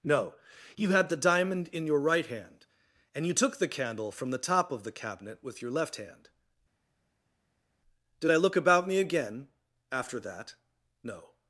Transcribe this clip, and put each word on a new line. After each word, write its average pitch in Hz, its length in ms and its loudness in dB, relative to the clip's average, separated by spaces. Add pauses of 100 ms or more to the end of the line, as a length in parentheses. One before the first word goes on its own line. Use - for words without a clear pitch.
"No. 135 300 2 (440)
You 208 120 0
had 185 200 4
the 170 80 0
Diamond 180 500 2
in 160 180 -6
your 151 140 2
right 160 260 2
hand; 110 400 -14 (480)
and 156 140 -2
you 175 80 0
took 262 220 2
the 175 100 0
candle 113 440 -4
from 127 200 -6
the 127 80 -4
top 175 320 0
of 120 100 -6
the 107 100 -10
cabinet 107 520 -10
with 127 180 -12
your 120 80 -6
left 147 280 -4
hand." 95 340 -18 (1900)
"Did 160 120 2
I 160 60 6
look 185 220 4
about 180 280 6
me 190 140 2
again, 139 480 -2 (420)
after 127 300 -4
that?" - 360 -12 (480)
"No." 110 260 -14 (200)